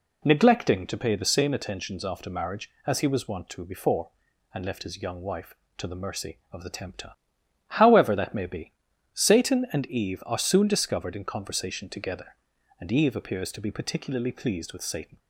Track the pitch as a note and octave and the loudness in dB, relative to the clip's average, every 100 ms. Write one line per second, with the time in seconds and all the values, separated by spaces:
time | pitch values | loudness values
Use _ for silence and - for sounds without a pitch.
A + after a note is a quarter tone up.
0 | _ _ C#3+ D3+ A#3+ A#3+ - G2 F#2 G#2+ | _ _ 4 8 8 6 2 0 -2 -2
1 | A#2 G2+ - - C#3+ C3 - F#2+ - F#2 | 0 0 2 2 2 0 -4 -8 -8 -6
2 | G2 F2 G2 F2+ F2 G#2 - _ - C3 | -6 -6 -8 -6 -6 -6 -12 _ -4 0
3 | D3 C3 - F#2+ - - F2+ F#2+ D#3 F#2 | 0 0 -2 -8 -8 -12 -10 -2 0 0
4 | E2+ _ _ _ _ G2 F#2 - F#2 F#2 | -4 _ _ _ _ -8 -6 -6 -10 -8
5 | F#2+ F2+ F#2+ F2 - - _ - F2 F2+ | -8 -8 -8 -8 -10 -20 _ -10 -8 -6
6 | F#2+ - - - _ F2+ F2 - F#2 - | -8 -8 -10 -14 _ -12 -12 -10 -12 -12
7 | - - _ _ _ _ _ - A3+ A3 | -16 -20 _ _ _ _ _ 6 8 10
8 | A#2+ G2+ F#2 - F#2 E2+ - _ _ _ | 6 0 0 -4 -6 -8 -12 _ _ _
9 | _ - - A3 B3 B3+ B3+ D3 B2+ B2 | _ -2 6 6 6 0 2 -2 -2 -2
10 | G2 F#2 - A#2+ - F#3+ G#3 G3+ - F#2 | -2 -4 -4 -2 4 4 4 2 0 -2
11 | F2+ G2 G2 A2 G2 - F#2 - F#2+ - | -4 -8 -6 -8 -6 -6 -6 -8 -10 -8
12 | F#2+ F2 - _ _ _ _ _ F2 B2 | -8 -8 -12 _ _ _ _ _ -2 2
13 | D3+ G#2+ - F#2+ F#2 - G#2 - - E3+ | 2 0 -6 -4 -4 -6 -6 -4 -4 -6
14 | - C3 B2 - C3 F2+ D#2+ F2+ - E2 | -4 -4 -4 -4 -4 -4 -6 -10 -8 -8
15 | D#2 - | -10 -18